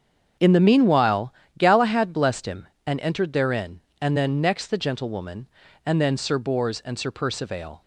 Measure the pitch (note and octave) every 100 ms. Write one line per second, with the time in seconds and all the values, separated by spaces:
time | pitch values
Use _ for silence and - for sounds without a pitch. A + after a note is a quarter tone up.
0 | _ _ _ _ F3+ F3+ F#3+ C4 A#3 D3
1 | A2+ G2+ A#2+ _ _ - F3 G#3+ A#3 A3+
2 | G#3 D#3+ C#3 - - F2+ - _ - C#3
3 | D#3+ E3 F3+ C#3 C3 A#2+ F2+ F2 _ _
4 | C#3+ C#3+ C#3 C#3+ E3 G3 - G#3 D3 B2+
5 | A#2+ G#2 F2+ F#2 B2+ _ _ _ - D#3+
6 | D3 C3+ - C#3 B2 B2+ A#2+ A2 - A#2+
7 | C3+ - C3+ - A#2+ F#2 D#2+ D2+